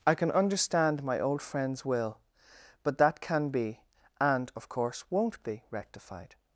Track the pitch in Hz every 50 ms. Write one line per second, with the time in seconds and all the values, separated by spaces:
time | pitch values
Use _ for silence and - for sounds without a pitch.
0 | _ 156 160 - 180 165 - 180 196 202 196 190 - - - 170 160 156 151 143
1 | 139 135 127 - 95 135 143 143 - - - 143 135 135 131 127 - 135 127 120
2 | 113 110 110 _ _ _ _ _ _ - - - - - - _ _ 147 139 -
3 | 147 151 156 - - - 170 151 151 143 135 127 117 107 110 _ _ _ _ _
4 | _ _ _ _ 143 143 135 127 127 123 _ 110 - _ - 127 120 120 - -
5 | - _ 175 196 226 233 - - _ 117 107 117 _ _ - 104 104 _ - 98
6 | - - 101 90 87 - - _ _ _ _